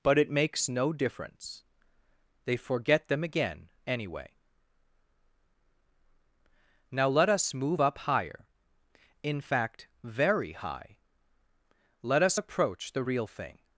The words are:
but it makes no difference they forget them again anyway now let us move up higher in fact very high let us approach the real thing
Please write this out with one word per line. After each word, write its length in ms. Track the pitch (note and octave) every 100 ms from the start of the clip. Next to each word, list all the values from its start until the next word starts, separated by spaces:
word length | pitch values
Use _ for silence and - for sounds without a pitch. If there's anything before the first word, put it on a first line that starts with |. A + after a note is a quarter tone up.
but 140 | C#3+ C#3+
it 120 | D3+
makes 380 | C#3+ D3+ - -
no 260 | B2 C#3
difference 680 | D#3 B2+ - C#2 - - - _ _ _ _ _ _ _ _
they 120 | - B2
forget 500 | - B2 A#2+ D3+ -
them 160 | C#3+
again 460 | E3 D#3+ A#2 D#2+ E2+ _
anyway 460 | - B2 G2+ D2+ - _ _ _ _ _ _ _ _ _ _ _ _ _ _ _ _ _ _ _ _ _ _ _ _ _ _
now 160 | C3 C3+
let 220 | C#3 F#3+
us 240 | G3+ -
move 280 | C3 C#3 E3+
up 200 | C#3+ -
higher 480 | - B2+ F2 - - _ _ _ _ _ _ _
in 200 | D3 D3
fact 460 | - C3 A2+ - - _
very 500 | A#2+ A2 D#3+ G#3 F#2
high 440 | - F#2 C2+ - - _ _ _ _ _ _ _ _ _ _
let 220 | A#2 C#3+
us 160 | F#3 G#3
approach 560 | - - C#3+ F2+ -
the 100 | C3+
real 260 | B2+ B2 G#2+
thing 340 | - F2 - _